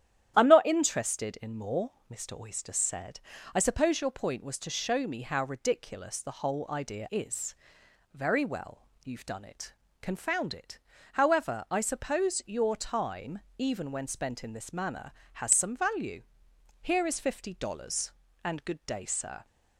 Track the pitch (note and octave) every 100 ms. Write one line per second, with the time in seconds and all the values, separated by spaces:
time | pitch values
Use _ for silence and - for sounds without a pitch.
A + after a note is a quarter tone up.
0 | _ _ _ - B3+ D#4 - E4 D4+ -
1 | - - G#2+ - A2 A2+ G2+ C#3+ B3 _
2 | _ A#2 - - A2 - - - - F2
3 | F2 - - - - F#3 B3 - D#4+ D#4+
4 | C4+ - F3+ B2+ C#3 - E3+ - - B3+
5 | B3 A#2+ A#2 C#3+ C3+ C3+ - B3+ - G2
6 | F2+ - - - C#3 C#3+ D3 A#2+ C#3+ G#2
7 | A2 G#3 - - - - - - - _
8 | _ C3+ C#3 B3 B3+ G#2+ - - _ _
9 | - A#2+ - G2 G3+ - - _ _ _
10 | - F#3+ - F4+ G#3+ - - - _ -
11 | - - C#4+ D#4+ - A2+ - G3 G#3+ B3+
12 | - D4+ F#4+ - - A3 A3 A3 - A#3
13 | C#3 F2+ F#2+ G3 - - C4+ A#3+ C#3 C3+
14 | C3+ - C3+ A#2+ A#2 A2 - F3 F#3 G2
15 | - - - - A#2+ - F3+ B3 F#4 G#4+
16 | D#3 F2+ - _ - _ - _ - F4+
17 | E4+ - C#4 - G#3 F3+ A2 D#2 C2 -
18 | - _ _ _ F3 D#3+ - D#3+ - G#2+
19 | F#2 - - - - _ _